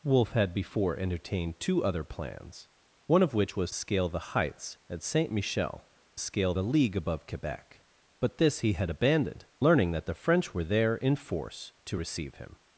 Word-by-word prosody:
Wolfe 130 -8 +4
had 105 -6 +2
before 95 -1 -1
entertained 90 -2 -4
two 185 -2 +1
other 90 -5 0
plans, - - -11 0.4
one 170 +5 +6
of 165 -11 +3
which 100 -2 +1
was 90 -4 -2
scale 95 -4 0
the - - -7
heights - - -2
at 85 -1 -8
Saint 155 - +1
Michel, 105 -1 -2 0.3
scale 95 -2 0
a 95 - +1
league 120 -3 +3
above 80 -4 -3
Quebec; - - -9 0.3
but - - -1
this 155 -4 +4
he 110 -2 +2
had 100 -4 -2
abandoned 135 - +2 0.2
learning 150 - +7
that 80 -2 -4
the - - -3
French 175 -4 +2
were 85 -3 -2
there 110 +5 +2
in 135 +2 +2
force 90 - -7
to - - -4
receive 80 -4 -5
him. - - -17
100 Hz, 180 wpm, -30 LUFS, 85-135 Hz, 0.4 s, learning